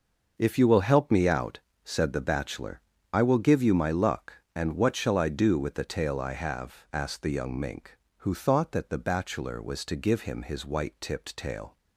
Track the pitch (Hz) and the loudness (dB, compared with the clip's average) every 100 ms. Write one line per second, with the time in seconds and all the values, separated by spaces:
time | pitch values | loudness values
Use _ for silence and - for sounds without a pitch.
0 | _ _ _ - 113 - 120 110 98 143 | _ _ _ -2 0 4 6 6 6 4
1 | 143 101 90 76 57 - _ _ - - | 6 4 4 2 -2 -12 _ _ -8 -2
2 | 78 73 71 71 - - 53 50 _ _ | 0 0 -2 -2 -2 -10 -10 -12 _ _
3 | _ 95 123 127 127 147 123 92 78 82 | _ 2 4 4 4 4 6 4 2 2
4 | 104 62 - - _ 82 82 78 123 - | 0 -2 -12 -20 _ -4 -4 0 0 0
5 | 123 98 80 71 110 80 71 - 69 - | 0 0 0 2 2 2 -2 -6 -6 -4
6 | 78 69 65 67 80 64 64 - _ 76 | -2 -2 -6 -6 -6 -6 -10 -16 _ -6
7 | 69 - 80 69 64 64 69 50 - _ | -6 -6 -4 -4 -4 -6 -6 -8 -16 _
8 | _ _ 101 87 - 139 165 - - 73 | _ _ -4 -2 2 2 0 -6 -4 -6
9 | 95 90 - - 64 60 55 69 - 76 | -2 -4 -4 -8 -8 -8 -8 -8 -6 -4
10 | 104 113 - 60 60 71 69 76 73 _ | 0 0 -2 -10 -8 -10 -6 -4 -4 _
11 | - 73 - - 71 53 53 _ _ | -8 -8 -8 -10 -8 -8 -12 _ _